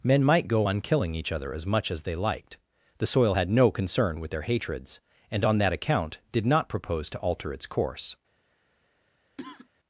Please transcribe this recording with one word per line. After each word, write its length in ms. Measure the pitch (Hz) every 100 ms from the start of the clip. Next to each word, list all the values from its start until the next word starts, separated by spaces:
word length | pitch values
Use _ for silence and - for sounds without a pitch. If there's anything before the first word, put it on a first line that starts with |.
Men 200 | 123 139
might 240 | 135 170 -
go 200 | 110
on 140 | 104 101
killing 340 | - 151 87
each 180 | 80 78
other 220 | 80 69
as 120 | 73
much 260 | 85 110 -
as 120 | 80
they 120 | 90
liked; 420 | 82 104 76 _ - _ _ _ _
the 80 | 110
soil 280 | 135 113
had 180 | 95 90
no 220 | 117 120
concern 480 | - 92 - 101 80
with 100 | 80
their 120 | 78
hatreds, 580 | 76 120 - 69 65 - _ _ _
and 100 | 110 107
on 120 | 107
that 140 | 98
account, 460 | 87 - 139 80 - _
did 120 | 117
not 240 | 107 156 -
propose 400 | 101 - 82 82
to 120 | -
alter 300 | 92 85 78
its 160 | 69 -
course. 520 | - 76 - - - _ _ _ _ _ _ _ _ _ _ _ - - - - _